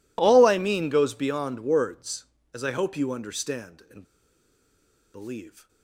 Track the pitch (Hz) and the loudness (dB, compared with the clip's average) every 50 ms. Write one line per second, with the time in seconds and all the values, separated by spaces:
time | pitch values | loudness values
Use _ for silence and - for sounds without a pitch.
0 | _ _ _ - 170 196 240 254 240 220 202 185 185 202 208 185 165 147 139 147 | _ _ _ 2 4 8 8 8 8 8 6 2 0 -2 -2 -2 -2 0 2 2
1 | 147 127 117 113 139 135 143 147 143 135 123 113 110 131 160 151 123 98 87 _ | 2 2 -2 -4 -4 -4 -4 -4 -6 -6 -8 -8 -2 0 0 0 0 -2 -6 _
2 | - - - - - _ _ _ _ _ - 120 127 135 123 160 196 190 - 151 | -14 -12 -12 -12 -14 _ _ _ _ _ -14 -8 -8 -6 -4 -4 -4 -4 -4 -4
3 | 143 131 123 120 110 107 - - - - 135 123 104 90 85 80 - _ - 104 | -4 -4 -4 -8 -10 -10 -10 -8 -8 -6 -8 -8 -10 -16 -20 -20 -20 _ -20 -20
4 | 90 _ _ _ _ _ _ _ _ _ _ _ _ _ _ _ _ _ _ _ | -20 _ _ _ _ _ _ _ _ _ _ _ _ _ _ _ _ _ _ _
5 | _ _ _ 101 101 117 127 113 107 104 _ - _ _ _ _ | _ _ _ -16 -14 -12 -12 -12 -14 -16 _ -20 _ _ _ _